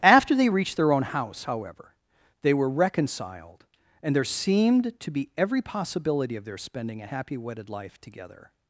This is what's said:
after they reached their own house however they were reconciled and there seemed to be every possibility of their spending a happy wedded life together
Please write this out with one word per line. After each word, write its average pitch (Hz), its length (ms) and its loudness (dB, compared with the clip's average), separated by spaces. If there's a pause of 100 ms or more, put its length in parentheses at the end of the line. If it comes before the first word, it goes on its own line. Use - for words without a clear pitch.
after 247 300 8
they 254 160 4
reached 190 280 0
their 156 160 4
own 139 100 4
house 123 440 -6
however 110 500 -8 (480)
they 143 120 6
were 135 160 2
reconciled 104 960 -2 (360)
and 147 120 0
there 135 100 2
seemed 226 760 2
to - 100 -8
be 143 260 -6
every 214 240 0
possibility 147 760 -4
of 101 80 -12
their 101 140 -12
spending 113 440 -10
a 101 40 -14
happy 131 340 -10
wedded 113 320 -12
life 101 300 -12
together 98 520 -20 (180)